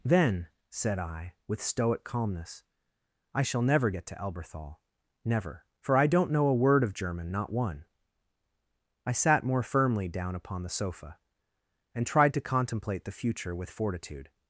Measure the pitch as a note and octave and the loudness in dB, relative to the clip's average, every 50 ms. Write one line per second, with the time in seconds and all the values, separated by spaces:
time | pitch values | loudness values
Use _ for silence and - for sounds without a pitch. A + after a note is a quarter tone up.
0 | _ A#2+ E3 F#3 E3+ B2 G2 F2 E2+ - _ _ _ _ - - - A2+ G2+ F#2 | _ 6 6 6 6 4 2 -2 -4 -8 _ _ _ _ -10 -4 -2 -2 0 0
1 | F2 E2 E2 D#2+ F2 F2+ _ _ _ - G#2+ - - - - - A#2 A#2 A2+ - | -4 -4 -6 -8 -10 -12 _ _ _ -6 -6 -4 -4 -4 -2 0 2 2 0 0
2 | _ - - A#2+ A#2 G#2+ F#2 E2+ E2+ - - - _ _ _ _ _ _ _ _ | _ -6 -4 -2 -2 -2 -2 -4 -8 -10 -14 -20 _ _ _ _ _ _ _ _
3 | _ _ _ _ _ _ - - C3+ - - B2 A#2+ C3 C#3+ D3+ B2+ G#2+ F2+ E2+ | _ _ _ _ _ _ -4 -2 -2 0 0 0 2 4 4 4 2 2 0 -2
4 | - - - D#2+ F#2 G2 E2+ F2 E2 - - E2 D2+ D2 D#2 _ _ _ _ _ | -8 -10 -10 -8 -8 -8 -8 -8 -12 -10 -12 -12 -12 -12 -16 _ _ _ _ _
5 | _ _ _ _ _ A2+ A#2 A2 F#2+ D#2+ C2+ - _ _ _ _ _ - C3+ C3 | _ _ _ _ _ 0 0 0 -2 -4 -12 -12 _ _ _ _ _ 4 4 4
6 | C#3+ D3+ D#3 F3 F3+ - D3+ D3+ D3 C#3+ C3 A#2 B2 C3+ C#3 C#3+ B2 G#2 F#2 - | 6 4 4 2 2 2 2 2 2 2 4 4 4 6 6 4 4 0 -2 -4
7 | F#2 F2 E2+ F2 E2+ E2+ F#2+ G2+ G#2 - G#2+ A#2+ B2 G2 D#2 D2 D#2 _ _ _ | -6 -4 -4 -6 -6 -4 -4 -4 -4 -2 -2 -2 -2 -2 -4 -6 -12 _ _ _
8 | _ _ _ _ _ _ _ _ _ _ _ _ _ _ _ _ _ _ _ _ | _ _ _ _ _ _ _ _ _ _ _ _ _ _ _ _ _ _ _ _
9 | _ B2+ B2 - - E3+ D3+ - - B2+ C3 B2+ A2+ - - C#3 C3+ B2+ A#2 G#2 | _ -4 -2 2 4 4 4 4 4 0 0 0 -2 2 2 2 4 4 2 0
10 | F#2+ F2 E2 F#2 F2+ F2+ F2+ F2 _ - G2 F2+ F2+ E2+ - - G#2+ F#2 E2+ - | -2 -2 -4 -4 -4 -4 -6 -8 _ -8 -8 -6 -6 -6 -6 -4 -4 -4 -6 -8
11 | - D2 - _ _ _ _ _ _ _ _ _ _ _ _ _ _ _ _ A#2 | -14 -18 -18 _ _ _ _ _ _ _ _ _ _ _ _ _ _ _ _ -4
12 | A#2 - - D3+ D3 D3 C#3 C#3+ - - C3+ B2+ B2+ - A#2+ G#2+ - G#2+ G2 F2 | -4 2 6 6 6 6 4 0 -4 0 0 0 0 0 -2 -4 -2 -2 -4 -4
13 | _ G#2 G2 - - A#2 G#2+ - - F#2 F2 F2 F2+ - - - A2 G#2 F2+ E2 | _ -10 -10 -4 -2 -2 -2 -2 -6 -6 -6 -6 -6 -8 -4 -4 -2 -2 -2 -4
14 | - - D#2 C#2 C2+ - _ _ _ | -8 -10 -12 -12 -12 -16 _ _ _